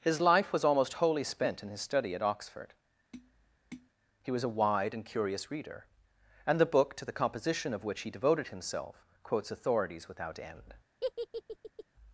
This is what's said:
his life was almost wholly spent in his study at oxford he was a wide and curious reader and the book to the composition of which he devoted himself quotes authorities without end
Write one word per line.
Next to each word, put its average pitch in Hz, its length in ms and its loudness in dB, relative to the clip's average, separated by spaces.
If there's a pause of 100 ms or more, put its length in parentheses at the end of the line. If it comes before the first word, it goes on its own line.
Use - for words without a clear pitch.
his 160 180 0
life 175 320 6
was 156 120 2
almost 139 300 4
wholly 156 300 2
spent 117 380 -2
in 104 80 -10
his 101 100 -8
study 117 360 0
at 95 80 -2
oxford - 500 -4 (1500)
he 135 80 -4
was 123 120 -2
a 117 100 -2
wide 104 420 2
and 113 100 -10
curious 98 460 -4
reader - 360 -10 (600)
and 160 140 2
the 160 120 6
book 139 240 6
to - 80 -12
the - 140 -8
composition 135 560 -2
of 95 80 -6
which 104 200 -4
he 107 80 -6
devoted 143 380 2
himself - 560 -8 (200)
quotes - 260 -2
authorities 107 560 -2
without 85 320 -8
end - 360 -16 (1400)